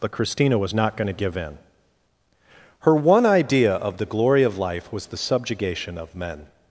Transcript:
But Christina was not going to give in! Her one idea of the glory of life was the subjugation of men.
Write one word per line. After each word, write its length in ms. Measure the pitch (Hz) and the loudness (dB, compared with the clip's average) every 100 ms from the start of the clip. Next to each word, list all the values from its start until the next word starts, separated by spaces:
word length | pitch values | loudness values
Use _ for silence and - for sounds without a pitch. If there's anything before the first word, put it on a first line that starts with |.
But 100 | 110 | -6
Christina 460 | - 110 - 143 117 | -4 -4 0 2 2
was 160 | 98 | 0
not 240 | 107 110 - | 0 0 0
going 100 | 101 | -6
to 160 | 90 | -2
give 140 | 98 87 | -4 -4
in! 220 | 78 73 _ _ _ _ _ _ _ _ _ - - _ | -8 -12 _ _ _ _ _ _ _ _ _ -20 -20 _
Her 160 | 160 | 2
one 300 | 156 151 208 | 4 4 4
idea 480 | 240 196 135 135 110 | 6 2 4 4 4
of 220 | 92 104 90 | 2 -4 -6
the 100 | 104 | -4
glory 340 | 107 120 139 | 0 2 4
of 160 | 123 95 | 2 0
life 340 | 92 87 - | -4 -6 -8
was 140 | 104 | -12
the 120 | - 107 | -10 -10
subjugation 800 | - 127 117 104 98 87 - 85 | -2 -2 -2 -4 -4 -6 -10 -12
of 160 | 78 | -12
men. 340 | 90 87 76 73 _ _ | -10 -10 -10 -16 _ _